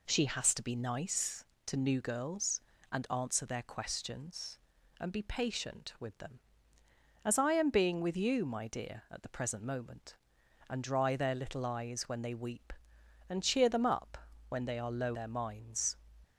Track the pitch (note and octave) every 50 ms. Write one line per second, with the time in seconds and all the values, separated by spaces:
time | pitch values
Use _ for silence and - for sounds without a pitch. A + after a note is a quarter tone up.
0 | _ - - - D3 B2+ - C3 - - - - A2+ A#2+ A#2+ A#2+ B2 B2 A#2+ B2+
1 | E3 G3 - - - - - - - _ _ _ _ - - C#3 C3 C#3 C3+ C3
2 | - - A#2 A#2+ B2 D3+ F3+ G3+ - - - - - _ - _ - - B2+ C3+
3 | B2 - - B2+ B2+ B2 - - C#3 A#2+ B2+ A#2+ A#2+ - - - A2 - - -
4 | - - B2 B2 C#3 E3+ - - - - - - _ _ _ _ _ - _ -
5 | - F#3 F3+ G#3+ G#3 - - - B3 A#3 - - - - - - - - - -
6 | A#2+ A2+ - _ - - A#2+ - _ _ _ _ _ _ _ - - - _ _
7 | _ _ _ - - G#3+ - - C4+ D4+ D#4+ E4 D#4 D4 - G#3 F#3 F3+ F3 E3+
8 | E3+ E3+ E3 F3+ G3 A#3 C4+ B3+ F#3 C3+ A#2 G#2+ A2 A#2 - A#2+ - - - A2
9 | - _ - - - - - - C3 A#2 - G2+ G#2 B2+ C3+ B2+ A#2 - B2 A#2
10 | _ - - _ _ _ _ _ _ _ _ _ - - C3 C3 B2 B2 C3+ C3
11 | C3 C3 C3+ C3 C#3+ C3 C3 B2+ C3 - - C3+ B2+ B2 A#2+ A#2 A#2 A#2+ B2 A#2+
12 | - - B2 A#2+ A#2 A#2+ A#2+ A2+ A#2+ A#2+ A#2+ - - - - - - - - -
13 | - - - - - - F3+ F#3+ F#3+ - - C4+ B3+ A#3+ A#3 A#3 A#3+ A#3+ C#3+ -
14 | - - - - - - - - - - C3+ B2+ B2 A#2+ A#2+ A#2 A#2+ A#2+ A#2+ A#2+
15 | B2 B2 A#2+ A#2 A2+ A2 A2+ A#2+ A#2 A2 G#2+ G#2+ A2+ A2+ A2+ - - - - -
16 | - - - - - _ _